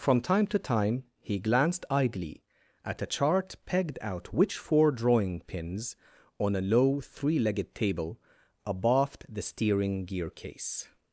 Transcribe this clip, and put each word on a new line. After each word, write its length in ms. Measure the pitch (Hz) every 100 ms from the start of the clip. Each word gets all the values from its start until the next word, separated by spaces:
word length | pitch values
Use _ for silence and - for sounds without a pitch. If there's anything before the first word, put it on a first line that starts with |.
From 180 | - 123
time 280 | 123 196 202
to 100 | 202
time 460 | - 113 104 127 - _
he 180 | - 101
glanced 480 | 104 120 156 175 -
idly 540 | 139 127 98 80 - _ _ _ _
at 180 | - -
a 40 | -
chart 500 | - 143 185 185 -
pegged 340 | - 180 170 135
out 320 | 104 90 -
which 240 | 127 214 -
four 360 | - 151 156
drawing 480 | 123 120 120 95 87
pins 560 | - 90 85 95 117 - _ _ _ _
on 160 | 101
a 60 | 98
low 400 | 95 113 135 143
three 400 | - - 143 160
legged 340 | 110 101 90
table 420 | - 104 87 82 - _ _ _ _
abaft 600 | - 95 113 131 139 - -
the 140 | 104
steering 600 | - - 107 101 98 95
gear 260 | 90 92 80
case. 560 | - - - - - - _ _